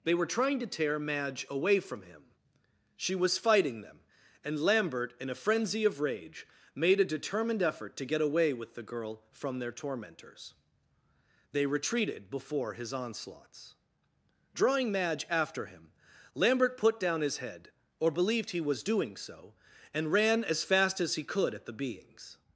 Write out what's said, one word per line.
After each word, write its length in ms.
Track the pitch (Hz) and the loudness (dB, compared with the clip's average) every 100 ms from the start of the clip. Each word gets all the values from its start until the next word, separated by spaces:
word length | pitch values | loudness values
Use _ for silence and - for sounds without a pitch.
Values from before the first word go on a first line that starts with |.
They 100 | 165 | 2
were 120 | 170 | 0
trying 340 | 170 - 269 277 | 2 2 0 0
to 80 | 220 | -4
tear 300 | - 151 151 | -2 -2 0
Madge 460 | 147 147 139 135 - | -2 -2 -4 -6 -6
away 300 | 139 180 196 | -2 2 2
from 240 | - 113 | 2 -12
him. 200 | 87 78 - _ _ _ _ _ _ | -12 -20 -20 _ _ _ _ _ _
She 200 | - - | -6 -4
was 220 | 185 180 - | 2 2 2
fighting 440 | 226 214 156 113 | 6 6 6 -2
them, 200 | 87 76 _ _ _ _ | -12 -18 _ _ _ _
and 160 | 151 151 | -6 0
Lambert, 540 | 165 220 190 127 120 - | 4 4 2 -2 -6 -6
in 100 | 135 | -8
a 60 | |
frenzy 500 | 127 - 226 208 214 | -4 0 2 0 0
of 140 | 214 143 | 0 2
rage, 480 | 143 120 - - - - _ | -2 -2 -10 -16 -20 -20 _
made 260 | - 170 196 | 0 4 4
a 60 | |
determined 560 | 170 151 - 208 226 220 | 4 0 -2 -2 0 0
effort 340 | 170 - 104 - | 0 -2 -12 -8
to 80 | |
get 160 | 127 156 | -4 0
away 320 | 151 160 160 | 2 4 2
with 220 | 120 113 | 2 -6
the 80 | - | -10
girl 380 | 110 117 110 110 _ | -8 -6 -6 -10 _
from 280 | - 143 127 | -8 -6 -4
their 120 | 120 | -6
tormentors. 800 | 120 143 131 90 82 76 - - _ _ _ _ _ _ _ _ _ _ | -6 -6 -6 -8 -16 -20 -18 -20 _ _ _ _ _ _ _ _ _ _
They 140 | 143 | -2
retreated 680 | 143 143 - 233 185 110 95 | 0 0 0 0 0 -4 -8
before 420 | 131 - 147 117 | -8 -4 -2 -2
his 200 | 101 117 | -4 -6
onslaughts. 840 | 131 123 110 - 80 - - - _ _ _ _ _ _ _ _ | -4 -6 -8 -12 -14 -20 -20 -20 _ _ _ _ _ _ _ _
Drawing 380 | - 226 269 240 | 2 4 4 2
Madge 340 | 196 175 151 - | 0 0 -2 0
after 360 | 170 156 - | 0 0 -4
him, 260 | 98 90 80 _ _ - - | -8 -12 -20 _ _ -20 -14
Lambert 440 | 135 202 262 254 247 | 0 2 4 2 4
put 220 | 220 220 | 2 2
down 220 | 180 165 | -2 0
his 160 | 147 - | 0 -2
head 320 | 123 87 - _ _ _ | -8 -10 -18 _ _ _
or 100 | 160 | 0
believed 420 | 156 190 233 202 | 2 2 2 0
he 100 | 175 | -2
was 220 | 147 131 | 0 -2
doing 340 | - 220 127 98 | 0 0 0 -6
so 360 | - 80 95 _ _ - - | -12 -14 -18 _ _ -20 -8
and 180 | 151 160 | -4 2
ran 320 | 190 220 226 | 4 4 2
as 200 | 196 156 | 2 -2
fast 360 | - 190 190 190 | 2 4 4 2
as 160 | 165 | -2
he 80 | - | -2
could 300 | 147 196 160 | -2 0 0
at 120 | 104 | -2
the 80 | - | -10
beings. 640 | 110 135 101 - - - - _ | -6 -6 -6 -14 -20 -20 -20 _